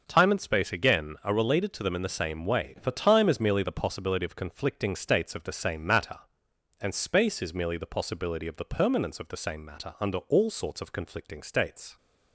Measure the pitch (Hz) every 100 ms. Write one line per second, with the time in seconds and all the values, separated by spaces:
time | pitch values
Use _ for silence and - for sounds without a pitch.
0 | - 160 185 202 - 107 92 87 - 85
1 | 76 78 101 107 113 156 196 - 98 87
2 | 92 - 80 80 85 117 - - - -
3 | - 220 208 123 107 98 95 - 101 -
4 | 95 92 87 - 90 - 139 - 104 87
5 | - 120 - 87 - - 95 80 82 110
6 | - - _ _ _ _ _ _ 101 -
7 | - 185 226 - 87 90 85 85 82 101
8 | - 82 87 80 80 - - - 202 262
9 | 95 - - - - 78 76 76 - -
10 | 101 90 _ 160 220 - 78 - - -
11 | 85 82 - 76 - 135 87 - - -
12 | _ _ _